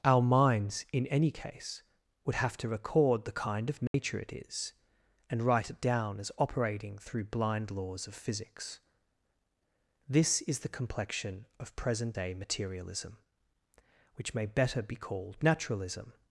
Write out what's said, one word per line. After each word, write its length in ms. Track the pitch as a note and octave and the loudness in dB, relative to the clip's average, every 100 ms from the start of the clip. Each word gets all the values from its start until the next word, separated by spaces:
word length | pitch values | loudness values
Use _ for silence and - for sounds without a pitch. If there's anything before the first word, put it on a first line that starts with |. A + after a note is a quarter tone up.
Our 180 | C#3 B2+ | 8 6
minds 640 | B2 B2+ C#3 A2+ G2+ - - | 8 8 8 4 0 -4 -2
in 140 | C3+ C3 | -2 2
any 220 | C#3+ D#3 | 4 2
case 540 | - - - - - _ _ _ _ | 2 -12 -10 -14 -14 _ _ _ _
would 120 | - - | -2 0
have 200 | B2 - | 0 -2
to 120 | A2+ | -4
record 560 | G#2+ - D#3 C#3+ A#2 - | -4 2 6 6 4 0
the 60 | |
kind 360 | - A2 G#2 A#2+ | -4 -2 -2 -2
of 140 | D3 | -2
nature 360 | B2 C#3 - G2+ | 0 0 -2 -6
it 140 | - | -8
is, 400 | - - - - _ _ _ _ _ _ | -12 -10 -10 -10 _ _ _ _ _ _
and 120 | A#2 | 0
write 280 | A#2 A#2+ - | 4 4 2
it 120 | - | -2
down 380 | B2+ A#2+ G#2+ G2+ | 0 2 0 -4
as 120 | G2+ - | -8 -2
operating 600 | - - A2+ G#2 G#2 G2+ | 0 2 0 -2 -8 -12
through 280 | - A#2+ G2+ | -6 -6 -2
blind 440 | A#2 A2 G#2+ G#2 | 0 0 0 -2
laws 380 | G2 F#2 F#2+ - | -4 -6 -8 -10
of 60 | |
physics. 680 | G2 - G#2 A2 - - - _ _ _ _ _ _ _ _ _ _ _ _ - | -8 -6 -6 -8 -14 -14 -14 _ _ _ _ _ _ _ _ _ _ _ _ 2
This 320 | C#3+ D#3+ - | 4 4 2
is 180 | - C#3 | 0 -4
the 140 | - | -4
complexion 720 | - A#2+ - G2+ - G#2 F#2+ - _ | -6 -4 -4 -4 -4 -6 -8 -14 _
of 160 | A2+ - | -12 -4
present 400 | B2+ A2 A#2 | -2 0 -2
day 220 | A2 F#2 | -2 -4
materialism, 840 | F#2 F#2+ - G2 F#2 F2+ F#2 F2+ G#2+ _ _ _ _ _ _ _ _ _ | -6 -6 -4 -4 -6 -8 -10 -10 -16 _ _ _ _ _ _ _ _ _
which 200 | - - | -10 -6
may 100 | A#2+ | -2
better 380 | G#2+ C3+ B2+ C3 | 0 2 2 0
be 140 | G#2 A#2+ | -4 -8
called 440 | - G2 F#2+ - | -6 -6 -6 2
naturalism. 720 | D3+ D#3+ - G#2 F#2 - A2+ - _ | 4 4 0 -4 -4 -8 -14 -20 _